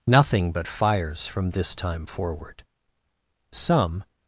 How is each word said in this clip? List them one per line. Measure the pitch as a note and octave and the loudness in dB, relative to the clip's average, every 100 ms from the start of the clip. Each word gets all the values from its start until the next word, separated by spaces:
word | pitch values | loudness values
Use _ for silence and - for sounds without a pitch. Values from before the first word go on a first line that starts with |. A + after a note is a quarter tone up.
| - | 6
Nothing | C3 C#3+ G#2+ F2 | 6 6 2 0
but | E2+ E2 | -2 -6
fires | - G#2+ G#2 D#2+ D#2 - | 0 0 2 -2 -6 -8
from | - F#2 | -4 -2
this | F#2+ F2+ | -2 -4
time | - F2+ E2 D#2+ | -4 -4 -6 -8
forward. | - F2 D2+ - - _ _ _ _ _ _ _ _ _ | -6 -6 -6 -10 -18 _ _ _ _ _ _ _ _ _
Some | - - E3+ F2+ F2 - _ | -2 2 4 2 -2 -10 _